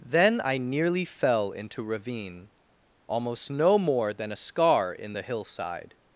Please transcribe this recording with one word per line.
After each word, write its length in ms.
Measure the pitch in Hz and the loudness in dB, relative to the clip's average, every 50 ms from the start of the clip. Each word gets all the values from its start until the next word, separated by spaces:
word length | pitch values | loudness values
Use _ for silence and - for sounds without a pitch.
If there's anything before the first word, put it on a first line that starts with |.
| - | -6
Then 380 | - 135 165 185 214 226 240 | 2 4 6 6 6 4 2
I 160 | - 135 135 | 0 0 0
nearly 460 | 131 127 123 135 147 165 175 175 185 180 | 0 -2 -2 0 0 2 2 0 0 -4
fell 480 | - - - - 131 120 110 104 98 | -6 -4 0 2 4 4 4 2 -2
into 320 | - 98 107 107 - - 113 | -4 -8 -10 -8 -8 -8 -4
ravine, 680 | 107 110 101 101 123 123 113 101 95 87 87 92 110 _ _ _ _ _ _ _ _ _ _ _ | -4 -6 -4 -4 -8 -8 -8 -8 -10 -12 -14 -18 -20 _ _ _ _ _ _ _ _ _ _ _
almost 440 | - 107 120 120 120 120 - - - | -4 -2 -2 -2 -2 -4 -4 -6 -4
no 260 | 139 139 156 180 208 | 0 4 4 6 6
more 360 | 208 185 160 135 123 110 104 104 | 6 4 2 2 2 0 0 -2
than 180 | 107 110 107 | -4 -6 -6
a 60 | 104 | -6
scar 560 | - - - _ 165 165 170 151 113 95 90 | -6 -8 -6 _ 2 4 4 4 4 2 0
in 240 | 87 - - 104 104 | -4 -8 -10 -8 -8
the 80 | 101 | -8
hillside. 760 | 95 - 123 110 98 - - - 87 87 87 80 80 - - _ _ _ _ | -6 -4 -6 -6 -6 -8 -8 -8 -6 -6 -8 -10 -12 -16 -20 _ _ _ _